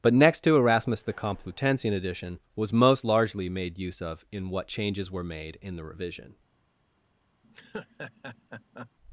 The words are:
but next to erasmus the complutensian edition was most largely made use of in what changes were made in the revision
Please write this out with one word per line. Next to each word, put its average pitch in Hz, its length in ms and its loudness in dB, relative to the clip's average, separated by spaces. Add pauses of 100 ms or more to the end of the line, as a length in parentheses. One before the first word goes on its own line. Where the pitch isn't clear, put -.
but 143 140 6
next 151 260 6
to 160 160 6
erasmus 117 460 2
the 104 100 -6
complutensian 110 800 -2
edition 90 460 -6 (160)
was 107 180 -2
most 127 320 6
largely 107 460 0
made 90 280 -6
use 90 240 -8
of 82 300 -8
in 95 180 -8
what 92 200 -6
changes 98 420 -4
were 90 140 -6
made 78 360 -10
in 92 140 -10
the 85 80 -10
revision 85 520 -10 (2750)